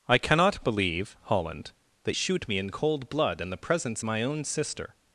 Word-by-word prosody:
"I 125 - +8
cannot 175 +10 +4
believe, 95 -6 0
Holland, - - -2 0.3
that - - -1
shoot 180 -8 0
me 100 -2 +1
in 95 0 -4
cold 150 -3 -1
blood 155 +2 0
in 90 - -5
the 90 - -6
presence 130 -10 -1
my 110 0 -1
own 145 +4 -2
sister." 150 +2 -3
125 Hz, 185 wpm, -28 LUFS, 105-155 Hz, 0.3 s, I